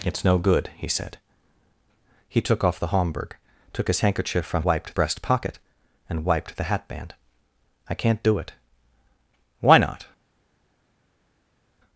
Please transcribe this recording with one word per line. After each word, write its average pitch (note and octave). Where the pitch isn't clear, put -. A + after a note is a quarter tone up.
"It's -
no F#2
good," F2
he D2
said. -
He -
took -
off F2+
the E2
Homburg, F2+
took -
his F#2
handkerchief -
from D#2+
wiped E2
breast -
pocket, -
and D#2+
wiped E2
the E2+
hatband. E2
"I -
can't A2+
do G#2+
it." -
"Why C#3
not?" -